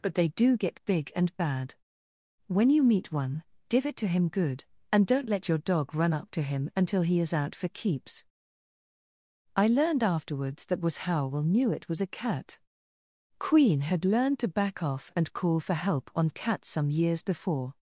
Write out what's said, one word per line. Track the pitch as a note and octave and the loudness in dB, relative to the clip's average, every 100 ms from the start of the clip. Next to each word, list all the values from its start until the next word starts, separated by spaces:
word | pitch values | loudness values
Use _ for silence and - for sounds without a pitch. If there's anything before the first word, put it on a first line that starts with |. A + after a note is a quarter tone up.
but | G3 | 0
they | F3 E3 | 0 0
do | - B3 B3 | 2 2 2
get | F3+ - | -2 -4
big | - F3+ C#3+ | -2 -2 -2
and | - F3 - | -2 -2 0
bad. | D#3+ C3 C3 - _ _ _ _ _ _ - | -2 -2 -6 -12 _ _ _ _ _ _ -4
When | F#3+ B3 | 2 4
you | D4+ | 6
meet | C4 G3+ - | 4 2 0
one, | D3+ C3 D3+ - - _ | -4 -2 -6 -10 -20 _
give | A#3+ | -2
it | C#4+ - | -2 -4
to | G3+ | -2
him | F3+ E3+ | 2 0
good, | G3 D#3 C3 - - _ | 0 -2 -4 -12 -20 _
and | G#3 F#3+ | 2 2
don't | C4 B3+ | 0 0
let | G3+ - | -4 -2
your | D#3+ | -2
dog | F3 F3 C#3+ | 0 -2 -2
run | D3+ E3+ | 0 0
up | D#3 - | 0 -4
to | - | -6
him | C#3 C#3 C#3 | -4 -4 -4
until | - F3+ F#3+ | -2 0 0
he | E3+ F3 | 0 0
is | E3 | 0
out | D#3+ C#3+ | -2 -4
for | - F3+ | -6 -8
keeps. | - G#3+ C#3 - - - _ _ _ _ _ _ _ _ _ _ _ _ | -4 -4 -4 -6 -12 -14 _ _ _ _ _ _ _ _ _ _ _ _
I | - G#3+ | 2 2
learned | A#3+ D#4+ D4 | 4 2 2
afterwards | A3 E3 - C#3+ C3+ C#3+ - | 0 0 -4 -4 -4 -6 -6
that | F#3 | -2
was | E3+ - | -2 -2
how | F3+ E3 C3+ | -2 -2 -2
Will | C#3+ | -2
knew | D3+ G#3 B3+ | 0 2 0
it | D#3 - | -2 -6
was | E3 | -6
a | G3 | -6
cat. | - A#3+ C#3+ - - _ _ _ _ _ _ _ _ | -6 -6 -6 -8 -18 _ _ _ _ _ _ _ _
Queen | - D#4 C4 C#3+ | 2 6 6 4
had | D3 E3+ | 0 0
learned | F#3 A3+ C4+ C#4 | 2 2 2 0
to | G3+ | -2
back | G3+ G3+ - | 0 -2 -2
off | D#3 C3+ - | -4 -4 -4
and | - E3 | -2 -2
call | - F3 E3 | -2 0 0
for | - | 0
help | D#3+ F3 C#3+ - | -2 0 -2 -2
on | - D#3+ | -2 -2
cats | - A#3 G3+ - | -2 -4 -4 -4
some | D#3+ D3 | -2 0
years | D3+ E3+ E3 | 0 0 0
before. | - F3 - C#3+ B2+ - _ | -2 -4 -2 -4 -6 -12 _